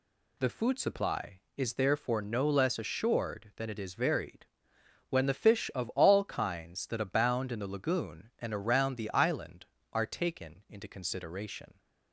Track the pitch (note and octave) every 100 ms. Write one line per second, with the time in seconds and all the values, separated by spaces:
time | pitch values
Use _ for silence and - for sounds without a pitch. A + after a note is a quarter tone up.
0 | _ _ _ _ B2+ - A#3 B3+ - -
1 | F#2+ D#2+ - F#2 _ - B2 - C3+ D3
2 | - A2+ G#2 A#2 D3 C#3+ C3 - G#2+ -
3 | A3+ E3 F2 - G#2+ - A2+ G#2 F#2+ F#2
4 | B2+ C3+ D#2+ - - _ _ _ _ _
5 | _ C3 C3+ C3+ F3+ D#3+ - - A#2 -
6 | E3+ G3+ G3+ - G#2 F2 E2+ F2 - A2
7 | G2 A2+ A#2+ B2 C3 A2+ G2 G2 D#3 F3+
8 | F#2+ D#2+ G#2 _ A2+ G#2 G2+ B2+ C3+ B2
9 | G#2+ - E3 C3+ D#2+ E2 - _ _ A2
10 | A2 - F3 - D#2+ E2 _ G#2 G2 G2+
11 | F2+ F#2+ E2+ F2+ G#2 - - - _ _
12 | _